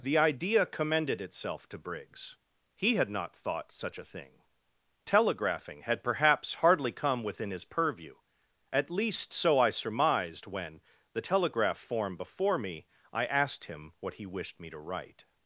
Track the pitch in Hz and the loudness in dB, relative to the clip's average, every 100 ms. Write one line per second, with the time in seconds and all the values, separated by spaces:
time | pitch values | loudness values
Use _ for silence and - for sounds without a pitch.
0 | 131 156 156 131 185 220 185 - 156 160 | 4 6 6 4 2 4 2 0 2 2
1 | 147 104 92 - 101 78 - 90 85 80 | 2 -2 -4 -6 -6 -6 -8 -10 -8 -8
2 | 71 - - - _ _ _ _ 208 214 | -10 -16 -16 -18 _ _ _ _ 0 2
3 | 110 104 90 - - 80 - - 92 - | 0 -2 -6 -6 -4 -4 -6 -8 -8 -8
4 | 80 90 67 _ _ _ _ _ _ _ | -12 -14 -16 _ _ _ _ _ _ _
5 | - 202 226 123 101 82 - 73 110 113 | 2 4 4 2 0 0 -6 -10 -2 -2
6 | 123 101 151 147 - - 165 175 131 - | 0 4 4 4 0 4 6 6 2 0
7 | 147 123 107 - 104 92 - - 160 98 | 0 0 -2 -4 -6 -6 -4 -2 -2 -2
8 | 78 65 _ _ _ _ _ 139 143 180 | -14 -18 _ _ _ _ _ -2 0 -2
9 | 226 170 - - 170 139 120 - 113 113 | -2 -2 -4 0 4 6 4 2 -4 2
10 | 156 123 87 80 - 95 82 78 _ _ | 2 2 -2 -8 -8 -6 -6 -12 _ _
11 | _ 117 - 190 175 117 104 87 - 117 | _ -8 0 0 2 2 2 0 -4 -2
12 | 101 90 90 - 196 170 101 80 - _ | -2 -4 -10 -2 0 0 -2 -8 -14 _
13 | _ 110 120 139 143 - - 76 78 _ | _ -4 0 0 0 -4 -10 -12 -14 _
14 | 95 - 98 92 87 - 85 78 80 90 | -8 -8 -8 -6 -8 -10 -12 -12 -6 -8
15 | - - - _ | -8 -20 -20 _